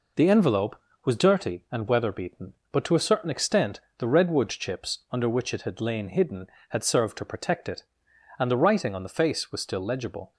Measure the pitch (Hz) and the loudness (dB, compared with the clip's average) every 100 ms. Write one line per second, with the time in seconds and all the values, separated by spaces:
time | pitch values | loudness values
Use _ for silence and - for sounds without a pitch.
0 | _ - 165 214 165 101 101 - _ _ | _ 2 6 6 4 2 -2 -6 _ _
1 | - 113 190 196 - 87 _ 117 107 120 | -4 4 4 4 -2 -8 _ -6 0 2
2 | 110 98 90 _ 92 _ _ 143 - 165 | 2 -4 -10 _ -16 _ _ -4 2 0
3 | - 220 170 139 - 208 117 101 _ _ | 4 0 0 -4 0 0 0 -4 _ _
4 | 120 151 180 156 107 - - 92 - - | 2 4 4 2 0 -4 -6 -8 -8 -10
5 | _ 127 120 123 - 110 - 95 113 113 | _ -2 0 0 -2 -6 -6 -4 -4 -4
6 | 98 95 170 95 95 _ _ 113 - 135 | -2 0 0 -2 -12 _ _ -4 0 2
7 | 110 - - 107 - 170 - 92 _ _ | 0 -4 -10 -6 -4 -4 -4 -10 _ _
8 | _ _ _ - 123 123 175 214 117 95 | _ _ _ -6 -2 2 4 2 -2 -6
9 | 92 - 160 - - 104 - 98 95 131 | -8 0 0 0 -6 -10 -6 -6 -4 -4
10 | 120 85 92 | -6 -10 -14